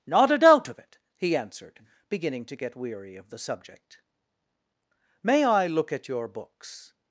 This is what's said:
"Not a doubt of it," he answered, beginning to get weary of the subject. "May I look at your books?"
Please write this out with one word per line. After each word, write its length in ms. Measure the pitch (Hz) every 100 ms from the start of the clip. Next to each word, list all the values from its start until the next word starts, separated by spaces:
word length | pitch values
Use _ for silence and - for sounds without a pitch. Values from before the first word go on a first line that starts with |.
"Not 260 | - 175 262
a 60 | 294
doubt 300 | 320 294 -
of 120 | -
it," 180 | _ _ _ _
he 180 | 180
answered, 460 | 151 107 - 82 _ 113 _ _
beginning 360 | 202 160 127
to 100 | 117
get 200 | 139 123
weary 400 | 127 123 104 98
of 140 | 95 98
the 80 | 120
subject. 640 | - 120 - 95 _ - _ _ _ _ _ _ _ _ _ _ _ _
"May 200 | 202 285
I 240 | 269 208 180
look 240 | 160 160
at 160 | 139 -
your 200 | 123 113
books?" 680 | 104 - _ - - - _ _